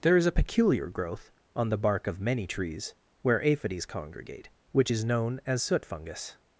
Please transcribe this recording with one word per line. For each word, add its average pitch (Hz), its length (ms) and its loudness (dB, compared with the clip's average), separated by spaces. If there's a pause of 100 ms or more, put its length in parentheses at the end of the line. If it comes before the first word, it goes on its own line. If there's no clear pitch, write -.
There 175 160 6
is 170 80 4
a 175 60 4
peculiar 160 580 4
growth 87 460 -8 (240)
on 117 140 0
the 107 60 0
bark 104 300 0
of 95 140 -4
many 113 260 -2
trees 85 480 -6 (260)
where 120 240 2
aphides 110 400 0
congregate, - 640 -12 (220)
which 127 220 4
is 110 120 0
known 117 440 -2
as 127 160 -2
soot - 240 -2
fungus. 80 500 -12 (240)